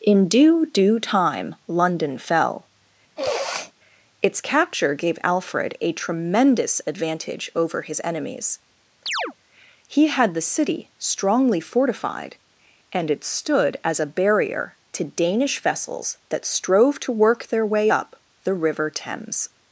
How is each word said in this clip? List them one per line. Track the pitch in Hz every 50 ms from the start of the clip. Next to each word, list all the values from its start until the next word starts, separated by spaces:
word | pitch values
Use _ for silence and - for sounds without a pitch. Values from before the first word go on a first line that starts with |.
In | - 208 208 196 190
due | 170 208 247 294 320 330 330 320
due | 311 - - 190 202 226 226
time | 226 - - 196 175 156 135 95 90 - 160 _ _
London | - 170 175 175 180 175 160 160 143 131
fell. | 120 - - 170 160 135 - - - - _ _ _ _ _ _ _ _ _ _ - 539 523 480 381 554 - - - - - _ _ _ _ _ _ _ _ _ _
Its | - 196 - -
capture | - - - 294 339 330 - - 175 143 147
gave | 143 170 170 160 -
Alfred | - 175 180 185 180 - - - - - - -
a | - 170
tremendous | 160 - - - 170 165 170 170 180 220 262 285 247 185 139 - - - - -
advantage | 143 139 160 160 160 160 - - - - - - _
over | 170 165 160 - 156
his | 156 - 156 - -
enemies. | 170 170 156 139 - - - - - - _ _ _ _ _ _ _ _ _ _ - - 960 539 330 - _ _ _ _ _ - - _ _ _ _
He | - 277 302
had | 302 269 262 247 202 160
the | 165
city | 160 - - - 302 208 - - - _ _ _
strongly | - - - - - 196 208 254 269 254 208 165
fortified | 156 - - 240 269 277 202 - - - - - 71 67 - _ _ _ _ _ _ _ _ _ _ _
and | - 185 165 151
it | 147 - -
stood | - - - - - 302 233 165 143 - - -
as | 165 160 -
a | 156
barrier | 147 147 185 185 202 214 196 156 - - - - - - _ _ _
to | - - 175
Danish | 143 _ - 165 175 190 233 277 269 - -
vessels | - 160 143 - - - - - - - - _ _ _
that | - - -
strove | - - - - - 185 202 240 285 285 -
to | - -
work | 240 220 214 220 233 233 - -
their | 247 226 226
way | 208 214 208 214
up | 214 160 131 - _ - _ _ _ _ _ _
the | - 196
River | 180 160 156 147 - 156 151
Thames. | 147 - - 131 - - - - - - - - _ _ _ _